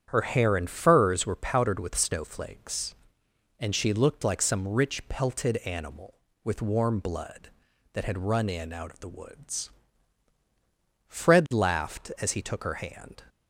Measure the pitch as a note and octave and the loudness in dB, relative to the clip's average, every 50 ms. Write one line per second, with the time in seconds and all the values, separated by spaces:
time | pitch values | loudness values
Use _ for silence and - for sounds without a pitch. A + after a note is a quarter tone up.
0 | _ - - A2+ - - - C3+ A#2 A2 G2+ F2+ F2+ - - - - E3 E3+ D3 | _ 0 0 0 0 2 2 4 4 4 4 2 0 -4 -8 2 6 8 8 8
1 | G#2+ F#2 F#2 F2 - G#2 F2+ - - - - B2+ A#2+ G#2+ G2 F2+ F2+ E2+ - - | 6 4 2 0 0 -2 -4 -4 -4 0 0 2 2 2 0 -2 -4 -4 -2 0
2 | - - F#2+ D#2+ D2+ - - - - - - - _ - - - - - - _ | 0 0 -2 -6 -6 -8 -10 -10 -10 -10 -12 -18 _ -8 -6 -6 -6 -8 -10 _
3 | _ _ _ _ _ _ _ _ _ _ _ _ A#2+ G#2 G2 - - A2 G#2 A2 | _ _ _ _ _ _ _ _ _ _ _ _ -4 -2 -2 0 2 2 4 4
4 | B2+ D3 - _ - G#2+ F#2 - - - A#2+ G2 F#2+ G2 G#2 B2 C#3 - - - | 4 2 2 _ -2 -2 0 2 0 0 0 -2 -2 -2 2 0 0 0 -2 -10
5 | - - - - C3 C3 - - - B2 A2 - - F#2+ F2 E2+ D#2 C#2+ C#2+ D2+ | -8 -8 -4 -2 -2 -2 -2 0 -2 0 -2 0 -4 -4 -6 -6 -8 -10 -12 -14
6 | F#2 G2 _ _ _ _ _ _ _ A2+ G2+ - A#2 G#2 G#2 A2+ A#2 A#2 A2+ G2+ | -16 -18 _ _ _ _ _ _ _ -4 -4 -2 0 0 2 2 2 2 2 0
7 | - F#2 E2+ D#2 D#2 - - - - - _ _ _ _ _ _ _ _ _ G#2 | -2 -2 -4 -4 -6 -8 -14 -18 -20 -20 _ _ _ _ _ _ _ _ _ -6
8 | - - G2 F#2 F#2 G2+ A2 A2+ A2 G2 F2+ E2+ E2 E2 E2+ E2+ E2 D2+ - - | -4 -4 -4 -2 0 0 0 2 0 0 -2 -4 -6 -8 -8 -10 -10 -10 -12 -14
9 | - F2+ - - - - - - C#3+ - - - - - - _ _ _ _ _ | -14 -14 -12 -14 -16 -16 -18 -20 -12 -8 -8 -8 -8 -10 -14 _ _ _ _ _
10 | _ _ _ _ _ _ _ _ _ _ _ _ _ _ _ _ _ _ _ _ | _ _ _ _ _ _ _ _ _ _ _ _ _ _ _ _ _ _ _ _
11 | _ _ - - - - E3 F3+ D#3+ - B2 A2 F#2+ F2+ F2 D#2+ D2+ - - - | _ _ -14 2 6 8 8 8 6 4 2 2 4 4 2 0 -2 -4 -10 -16
12 | - - - - - G2+ - G2 - - - - - - E2 - - E2+ - - | -14 -14 -8 -4 -4 -2 -2 -4 -6 -6 -8 -6 -4 -6 -6 -6 -8 -12 -12 -14
13 | - - - - - - _ _ _ | -18 -18 -18 -20 -20 -20 _ _ _